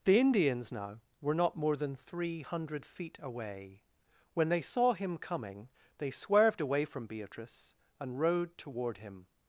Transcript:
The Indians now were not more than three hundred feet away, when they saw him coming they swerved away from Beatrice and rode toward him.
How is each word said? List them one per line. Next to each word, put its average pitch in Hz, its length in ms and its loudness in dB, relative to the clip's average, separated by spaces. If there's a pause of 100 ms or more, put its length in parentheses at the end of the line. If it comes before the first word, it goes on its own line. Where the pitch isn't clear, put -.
The 196 160 8
Indians 156 540 4
now 104 280 -8 (200)
were 147 140 0
not 170 240 2
more 151 180 2
than 139 200 -4
three 170 460 -6
hundred 151 440 -6
feet - 360 -12
away, 101 600 -8 (520)
when 160 140 2
they 170 140 2
saw 247 320 2
him 175 240 -4
coming 110 500 -8 (300)
they 143 120 -4
swerved 208 520 4
away 143 240 0
from 120 200 -8
Beatrice 110 680 -10 (260)
and 127 200 -6
rode 170 360 0
toward 120 420 -6
him. 98 280 -12 (220)